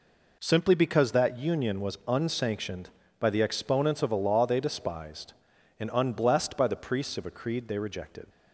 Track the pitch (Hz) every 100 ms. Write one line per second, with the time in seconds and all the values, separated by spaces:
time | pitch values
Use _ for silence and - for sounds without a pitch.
0 | _ _ _ _ - 160 180 170 170 160
1 | 123 123 123 120 147 165 117 98 101 -
2 | - 127 165 - 123 104 - 92 90 _
3 | _ _ 113 104 107 - - 135 151 147
4 | 131 107 101 110 120 127 143 - 95 82
5 | 78 78 - _ _ _ _ _ 110 120
6 | 131 107 120 147 - - 123 101 - 127
7 | 143 - 87 - 117 120 113 104 107 92
8 | 76 - 82 _ _